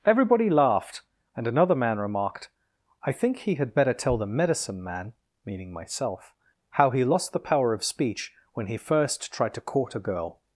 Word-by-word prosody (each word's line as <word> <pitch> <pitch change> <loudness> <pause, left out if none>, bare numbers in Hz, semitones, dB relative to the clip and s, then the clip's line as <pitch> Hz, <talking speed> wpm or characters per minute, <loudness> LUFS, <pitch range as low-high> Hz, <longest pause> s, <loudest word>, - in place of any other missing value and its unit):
Everybody 230 0 +5
laughed, 145 -5 +3 0.3
and 115 - -6
another 175 +10 +4
man 115 -4 0
remarked: 100 -1 -4 0.5
"I - - 0
think 250 +2 -1
he 205 - 0
had 125 -6 -3
better 135 -3 +4
tell 125 0 0
the 105 - -3
medicine 115 - -1
man 90 +5 -8 0.3
(meaning 95 -2 -10
myself) 85 -1 -7 0.4
how 140 -1 +5
he 130 0 +2
lost 180 +7 +1
the 175 - -4
power 135 -7 +3
of 105 -4 -4
speech - - -2 0.2
when 115 - -6
he 110 +3 -5
first 150 +1 0
tried - - -1
to - - -9
court - - -2
a - - -5
girl." - - -6
130 Hz, 180 wpm, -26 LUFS, 105-170 Hz, 0.5 s, Everybody